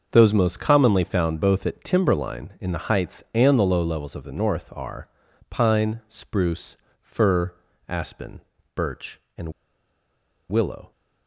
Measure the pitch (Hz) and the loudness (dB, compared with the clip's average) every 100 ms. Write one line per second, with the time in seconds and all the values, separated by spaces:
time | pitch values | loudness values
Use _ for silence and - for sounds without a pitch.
0 | _ 120 110 104 90 - - 147 127 98 | _ 6 6 6 2 0 2 4 4 2
1 | 87 92 82 80 98 95 90 - - 180 | 0 0 0 0 2 2 -2 -6 -2 0
2 | 170 82 58 60 76 - 92 82 - 104 | 2 0 -2 -8 -14 -8 -6 -6 -2 -2
3 | 90 - - 113 135 135 95 90 82 80 | -2 -10 -6 2 4 4 2 2 0 -4
4 | 73 73 67 71 110 82 - - 64 52 | -6 -10 -10 -4 -2 -2 -8 -12 -10 -12
5 | - _ _ _ _ - 113 107 107 113 | -16 _ _ _ _ 0 2 2 0 -4
6 | _ - - 104 87 82 - - _ _ | _ -18 -4 0 0 -2 -8 -18 _ _
7 | _ - 104 90 87 _ _ _ - 87 | _ 0 2 2 -2 _ _ _ -8 -6
8 | 78 - 60 52 _ _ _ - 80 64 | -6 -10 -14 -14 _ _ _ -4 -4 -6
9 | - - _ - 82 - _ _ _ _ | -16 -20 _ -10 -10 -10 _ _ _ _
10 | _ _ _ _ _ 110 85 50 - _ | _ _ _ _ _ -2 -2 -6 -18 _
11 | _ _ | _ _